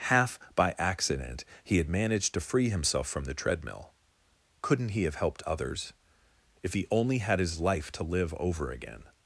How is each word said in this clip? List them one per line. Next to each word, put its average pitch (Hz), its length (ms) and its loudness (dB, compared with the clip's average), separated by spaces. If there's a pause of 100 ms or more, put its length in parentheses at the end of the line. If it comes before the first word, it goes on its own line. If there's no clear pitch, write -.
Half 127 380 4 (160)
by 87 240 4
accident 67 640 -2 (180)
he 98 140 2
had 80 100 4
managed 104 460 2
to 104 60 0
free 127 300 2
himself 73 380 0
from 71 180 -4
the 67 100 -4
treadmill. - 580 -4 (680)
Couldn't 123 260 2
he 101 140 0
have 78 100 0
helped - 300 -2
others? 73 500 -4 (720)
If 92 100 -4
he 98 160 -2
only 123 300 2
had 101 180 2
his 82 220 -2
life 85 340 0
to - 100 -6
live 85 300 0
over 78 380 -2
again. 57 320 -12 (220)